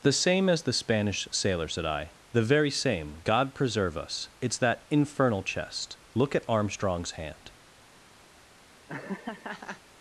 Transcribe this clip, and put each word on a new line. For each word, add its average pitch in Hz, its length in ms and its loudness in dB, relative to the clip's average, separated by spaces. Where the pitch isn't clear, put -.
"The 143 80 6
same 185 380 4
as 165 140 4
the 123 100 0
Spanish 104 560 0
sailor," 87 380 0
said 82 180 -4
I. 76 280 -4
"The 117 100 4
very 143 300 4
same. 80 540 -2
God 127 280 2
preserve 101 440 0
us! - 320 -8
It's 123 180 -2
that 120 300 0
infernal 135 540 2
chest! - 540 -8
Look 143 220 2
at - 100 -2
Armstrong's 101 720 -2
hand!" 78 320 -12